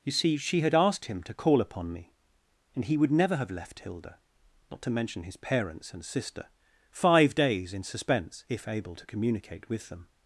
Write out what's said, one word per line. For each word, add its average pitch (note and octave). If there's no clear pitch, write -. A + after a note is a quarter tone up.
You C#3
see, D#3
she E3
had D3+
asked F#3
him F#2+
to -
call C#3+
upon F2
me, E2+
and B2
he D3+
would D3
never F3+
have A#2+
left F2
Hilda F2
not C#3
to -
mention A#2
his F#2+
parents G2+
and F2
sister -
five E3
days G2
in G2
suspense -
if B2
able G#2+
to -
communicate A2
with A2
them.' F2